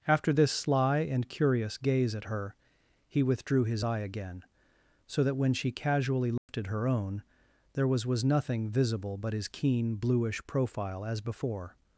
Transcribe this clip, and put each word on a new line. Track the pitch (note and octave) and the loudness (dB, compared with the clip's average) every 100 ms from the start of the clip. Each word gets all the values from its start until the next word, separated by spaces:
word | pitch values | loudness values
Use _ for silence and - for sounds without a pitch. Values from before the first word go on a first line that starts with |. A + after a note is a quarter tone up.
| - | 2
After | D#3 - | 2 4
this | D3 D3 | 4 4
sly | - - C3+ C3 D3 | 2 0 2 4 2
and | D#3+ C3 B2 | 0 -2 -2
curious | - D3 B2 G#2+ - | 0 2 2 -2 -2
gaze | C3+ C3 B2 | 0 2 0
at | G#2+ | -2
her | G2+ G#2+ G2 - _ _ _ _ _ | -6 -6 -8 -12 _ _ _ _ _
he | C#3+ | 0
withdrew | C3 B2+ - C3+ | 2 0 2 2
his | A2+ A2+ | 2 0
eye | A#2 A2+ | -2 -2
again, | G#2 G#2 F#2 F2+ - _ _ _ _ _ _ | -4 -8 -8 -10 -14 _ _ _ _ _ _
so | - | 0
that | C3+ C3+ | 0 2
when | C3+ | 2
she | B2 B2+ | 2 -2
casually | - D3 C#3+ C3 C3 B2 | -2 0 0 2 0 0
lifted | A#2 _ - F#2+ | -2 _ -8 -4
her | G#2+ B2 | -2 0
own | B2 G2 G2+ - _ _ _ _ | 0 -2 -6 -10 _ _ _ _
there | - C3+ | -2 2
was | C3 A#2+ | 2 0
was | A#2+ | 0
nothing | C3 D3 - A#2 A2 | 2 2 0 -4 0
visible | A#2 B2 A2 G2+ G2 | 2 2 0 -4 -6
but | A2 | -4
his | G#2+ G2 | -4 -6
keen | - C#3+ B2 A#2 | -2 0 2 0
bluish | G#2+ A#2+ B2 A#2 G#2 - | 0 2 2 2 -4 -4
profile | C#3 B2+ - G2 F#2+ | -2 -2 -2 -6 -6
as | G#2+ A2+ | -6 -4
before. | A2 A2 C3 G2+ F2 - _ | -6 -6 -4 -4 -8 -16 _